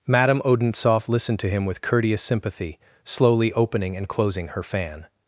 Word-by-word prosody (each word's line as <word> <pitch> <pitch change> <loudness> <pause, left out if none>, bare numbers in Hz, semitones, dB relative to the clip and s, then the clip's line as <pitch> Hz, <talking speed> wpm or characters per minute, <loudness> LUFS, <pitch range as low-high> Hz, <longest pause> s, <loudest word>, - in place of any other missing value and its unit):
Madame 130 +2 +4
Odintsov 115 -3 +2
listened 115 -2 +1
to 95 - -2
him 100 0 -2
with 95 -2 -6
courteous 110 -3 +1
sympathy, 100 -8 -3 0.2
slowly 115 -3 +3
opening 100 -5 -1
and 100 +1 -8
closing 100 -6 -2
her 95 -5 -7
fan. 85 -5 -7
110 Hz, 160 wpm, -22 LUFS, 95-120 Hz, 0.2 s, Madame